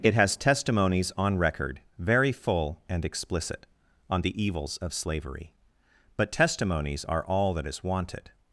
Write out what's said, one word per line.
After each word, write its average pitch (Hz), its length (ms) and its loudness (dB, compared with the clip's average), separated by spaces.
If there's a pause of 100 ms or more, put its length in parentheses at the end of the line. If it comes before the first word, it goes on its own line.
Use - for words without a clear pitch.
It 107 120 6
has 101 200 6
testimonies 98 800 2
on 98 220 0
record, 71 440 -2 (160)
very 120 340 2
full 85 580 -2
and 87 140 -2
explicit, - 640 -6 (420)
on 92 120 0
the 92 200 -2
evils 85 360 -4
of 85 160 -8
slavery; 73 580 -6 (640)
but 104 160 0
testimonies 80 720 0
are 80 220 -2
all 95 300 0
that 73 120 -4
is - 160 -10
wanted. 92 480 -6 (220)